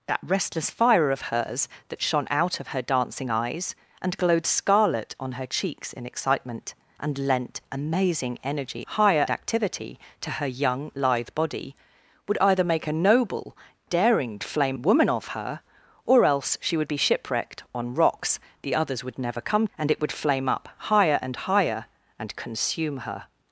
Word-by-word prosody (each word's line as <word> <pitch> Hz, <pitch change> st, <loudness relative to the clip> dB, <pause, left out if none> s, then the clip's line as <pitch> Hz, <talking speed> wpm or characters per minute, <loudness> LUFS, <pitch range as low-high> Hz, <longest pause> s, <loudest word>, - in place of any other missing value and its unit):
That -, -, 0 dB
restless 180 Hz, -4 st, 0 dB
fire 225 Hz, -, +5 dB
of 135 Hz, -, -2 dB
hers 115 Hz, 0 st, -1 dB, 0.2 s
that -, -, -9 dB
shone -, -, +1 dB
out 170 Hz, +5 st, +1 dB
of -, -, -10 dB
her 130 Hz, -, -2 dB
dancing 130 Hz, 0 st, -1 dB
eyes, 120 Hz, +10 st, -2 dB, 0.3 s
and 185 Hz, -1 st, -2 dB
glowed 170 Hz, -2 st, +3 dB
scarlet 200 Hz, -, +3 dB
on 130 Hz, -1 st, -6 dB
her 130 Hz, +1 st, -6 dB
cheeks 150 Hz, +6 st, -3 dB
in 125 Hz, -1 st, -9 dB
excitement, 125 Hz, -2 st, -2 dB, 0.3 s
and 145 Hz, -2 st, -3 dB
lent 130 Hz, -2 st, -1 dB
amazing 150 Hz, -3 st, -1 dB
energy 140 Hz, -1 st, -4 dB
higher 200 Hz, -8 st, +4 dB
activity 205 Hz, -, -2 dB, 0.2 s
to -, -, -5 dB
her 145 Hz, -2 st, -2 dB
young, 135 Hz, +2 st, -1 dB
lithe 130 Hz, -3 st, +1 dB
body, 155 Hz, -3 st, -3 dB, 0.5 s
would 205 Hz, -, +1 dB
either 190 Hz, -2 st, +5 dB
make 165 Hz, -2 st, 0 dB
a 150 Hz, -, -1 dB
noble, 205 Hz, +7 st, +2 dB, 0.3 s
daring, 170 Hz, -, +2 dB
flame 135 Hz, -3 st, 0 dB
woman 210 Hz, -, +5 dB
of -, -, -2 dB
her, -, -, -6 dB, 0.4 s
or 255 Hz, -2 st, +7 dB
else 140 Hz, -2 st, +2 dB
she 165 Hz, -, 0 dB
would 155 Hz, -1 st, -1 dB
be 150 Hz, -, -2 dB
shipwrecked -, -, 0 dB
on 120 Hz, 0 st, -4 dB
rocks 165 Hz, +3 st, +2 dB, 0.2 s
the -, -, -2 dB
others 135 Hz, -6 st, -1 dB
would 130 Hz, -, -9 dB
never 120 Hz, -2 st, -3 dB
come 215 Hz, -, +1 dB
and 155 Hz, -1 st, -1 dB
it 155 Hz, -, +2 dB
would 150 Hz, -, -1 dB
flame 135 Hz, -3 st, 0 dB
up -, -, -1 dB
higher 200 Hz, -9 st, +4 dB
and 130 Hz, 0 st, -4 dB
higher -, -, +1 dB, 0.3 s
and -, -, -7 dB
consume 140 Hz, +5 st, -2 dB
her. 120 Hz, -, -8 dB
145 Hz, 165 wpm, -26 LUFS, 130-175 Hz, 0.5 s, or